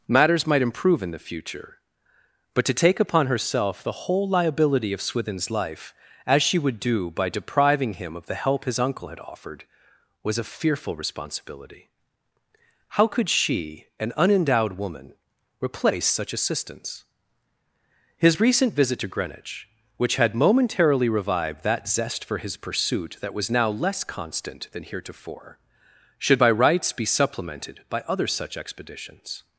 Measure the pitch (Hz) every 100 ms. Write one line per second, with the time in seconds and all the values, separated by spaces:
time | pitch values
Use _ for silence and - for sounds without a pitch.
0 | - 120 151 170 156 143 123 - 185 151
1 | 90 82 - 82 - 76 - - _ _
2 | _ _ _ _ _ - - 123 170 190
3 | 208 165 135 120 - 127 101 95 117 -
4 | - 185 196 185 170 151 151 135 107 98
5 | - 120 110 95 - 110 85 78 - _
6 | - - - 143 - 180 143 113 123 113
7 | 87 85 95 98 - - 143 143 123 85
8 | 85 85 - 95 135 139 - 117 127 131
9 | 85 82 - 76 76 78 - _ _ _
10 | _ _ 107 107 110 - 160 147 - 80
11 | 76 - 73 - - 69 67 - _ _
12 | _ _ _ _ _ _ _ _ _ -
13 | 220 - 190 - - 110 78 78 _ _
14 | 113 - 185 202 147 120 110 92 98 73
15 | 67 - _ _ _ _ 127 - 233 90
16 | - - 104 - - 160 - 78 - -
17 | _ _ _ _ _ _ _ _ _ _
18 | _ _ 170 165 233 240 254 139 123 123
19 | 101 - 85 - - - - _ _ _
20 | 120 - 117 113 156 247 247 - 160 139
21 | 120 107 98 90 80 78 107 117 - -
22 | 113 - - 98 104 - - - - 113
23 | 82 - 104 98 98 123 113 107 175 196
24 | - - 82 - - 69 - 87 82 95
25 | - - - 73 - - _ _ _ _
26 | _ _ - 131 120 110 131 175 - -
27 | 110 - 143 - 85 73 - 67 _ 113
28 | - 190 147 - 78 - - - 76 73
29 | - - - - _